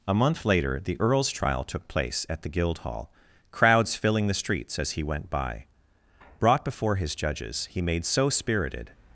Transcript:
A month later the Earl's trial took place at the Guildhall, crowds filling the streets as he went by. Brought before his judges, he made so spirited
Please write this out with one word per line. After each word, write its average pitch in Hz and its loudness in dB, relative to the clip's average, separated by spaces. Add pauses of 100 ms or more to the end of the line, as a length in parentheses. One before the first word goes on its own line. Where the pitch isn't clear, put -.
A 98 2
month 135 2
later 73 2
the 92 -4
Earl's 131 2
trial 65 -2
took - -8
place - -4
at 82 -6
the - -6
Guildhall, 76 -4 (400)
crowds 113 6
filling 107 0
the 101 0
streets - -4
as 73 -4
he 80 -4
went 73 -6
by. 64 -6 (720)
Brought 123 4
before 110 0
his 90 -2
judges, - -4
he 92 -2
made 85 0
so 135 2
spirited 90 -2 (240)